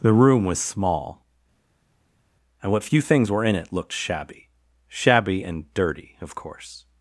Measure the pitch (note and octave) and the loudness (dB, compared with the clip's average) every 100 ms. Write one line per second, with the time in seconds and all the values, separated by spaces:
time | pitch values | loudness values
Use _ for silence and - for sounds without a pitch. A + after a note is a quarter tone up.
0 | A2+ A2 C3 C3 F#2+ E2+ - - F#2+ D#2+ | 4 6 6 4 0 -4 -6 -4 -4 -4
1 | - - _ _ _ _ _ _ _ _ | -8 -18 _ _ _ _ _ _ _ _
2 | _ _ _ _ _ _ G2 G#2 - D#3 | _ _ _ _ _ _ -2 -2 0 -2
3 | - D3 G#2+ G2+ A2+ G2 - F#2 - - | 2 2 2 0 0 -2 -4 -8 -8 -10
4 | - D#2+ C#2+ - _ _ _ _ _ - | -8 -8 -10 -20 _ _ _ _ _ -2
5 | - A#2+ G2 F#2+ F2+ E2 D#2 - F2 D#2 | 4 4 2 -4 -6 -10 -8 -2 -2 -4
6 | - _ D#2+ - D#2 D2 - - _ _ | -14 _ -16 -16 -16 -18 -20 -20 _ _